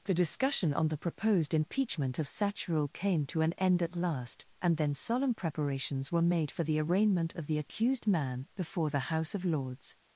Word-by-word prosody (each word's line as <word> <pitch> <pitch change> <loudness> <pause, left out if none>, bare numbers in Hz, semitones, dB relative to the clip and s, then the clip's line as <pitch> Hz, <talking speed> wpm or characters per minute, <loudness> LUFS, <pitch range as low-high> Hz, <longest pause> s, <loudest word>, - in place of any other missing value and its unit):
The 190 - +1
discussion 180 - +2
on 160 +2 +2
the 155 0 -2
proposed 170 0 0
impeachment 155 - 0
of 155 - -1
Sacheverell 170 -8 0
came 175 -7 0
to 160 - -1
an 160 +1 +2
end 180 -2 +2
at 170 +1 -3
last, 160 -8 -3
and 170 -3 +2
then 150 -2 0
solemn 245 - +2
preparations 140 -5 -2
were 170 -1 +3
made 170 -3 +2
for 170 - -2
the 155 0 0
arraignment 175 +1 +2
of 165 - -6
the 150 0 0
accused 230 - -1
man 135 -8 0
before 175 -3 -2
the 145 0 -2
House 160 +3 0
of 190 -2 -4
Lords. 135 -7 -3
165 Hz, 190 wpm, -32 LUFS, 150-185 Hz, -, were